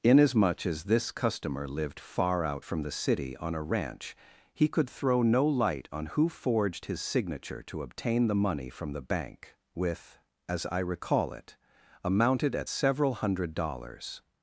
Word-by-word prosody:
Inasmuch 120 -7 +7
as 80 -3 -2
this 115 +3 +3
customer 70 +1 -2
lived 75 +1 -4
far 90 -1 0
out 70 -3 -3
from 80 -2 -3
the 75 - -5
city 65 -2 -1
on 85 -1 -4
a 80 - -3
ranch, 75 - -3 0.4
he 155 - +4
could 150 -5 +1
throw 125 -2 +2
no 120 +4 +5
light 120 - +1
on 75 +1 -5
who 150 - +2
forged 110 - -1
his - - -4
signature - - -3
to - - -7
obtain 120 0 0
the 105 - +1
money 90 -11 0
from 70 +3 -7
the 75 - -6
bank, 65 - -5 0.2
with, 85 -1 -4 0.3
as - - -2
I 90 - -2
recall 90 -2 0
it, - - -16 0.5
amounted 120 +8 +3
at - - -3
several 135 0 +2
hundred 95 -7 -1
dollars. 60 -8 -6
90 Hz, 165 wpm, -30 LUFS, 75-120 Hz, 0.5 s, Inasmuch